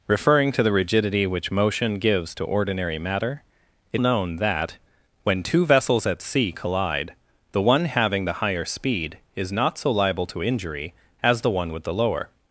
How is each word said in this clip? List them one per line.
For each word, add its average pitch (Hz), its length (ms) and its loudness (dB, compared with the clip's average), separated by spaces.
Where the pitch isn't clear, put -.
Referring 139 460 4
to 127 100 2
the 110 80 4
rigidity 101 560 2
which 92 240 -4
motion 104 480 0
gives 95 360 0
to - 80 -6
ordinary 92 560 -2
matter, 98 440 -4
it - 80 0
known 104 380 0
that 87 400 -2
when 95 200 0
two 175 220 2
vessels 135 400 4
at 92 160 -2
sea 117 300 0
collide 90 600 -4
the 101 80 2
one 131 240 4
having 104 400 0
the 85 140 -4
higher 92 260 -2
speed 90 520 -4
is 92 160 -4
not 123 260 -2
so - 120 -2
liable 95 380 2
to 85 160 -8
injury 85 500 -4
as 120 180 2
the 123 80 2
one 87 240 0
with 80 120 -8
the 82 80 -4
lower. 104 360 -2